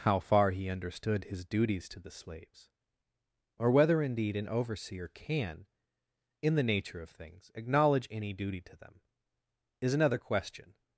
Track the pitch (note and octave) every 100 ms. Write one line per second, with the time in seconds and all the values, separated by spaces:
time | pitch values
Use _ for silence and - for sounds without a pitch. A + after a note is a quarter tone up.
0 | A2 G2 - G#2 G2+ F#2+ F#2+ F#2 F2+ -
1 | A2 G#2 F#2+ F#2+ F2+ G#2+ A2+ F#2+ - G2+
2 | E2 - - D#2+ E2+ - - _ _ _
3 | _ _ _ _ _ _ A#2 C3 D#3 D#3+
4 | C#3+ A#2 G#2+ G2+ G#2 A#2 A#2 G#2+ - F#2
5 | F2 - - D#3 G2 E2 F#2+ _ _ _
6 | _ _ _ _ D3+ D#3 A#2+ G2+ - F2+
7 | E2 - D#2+ D#2+ - A2+ A#2 C#3+ D3+ C#3
8 | - A2 G#2 G2 G2 F#2 - - - -
9 | _ _ _ _ _ _ _ _ B2+ C#3+
10 | D3+ A#2 - G#2 - - E2+ _ _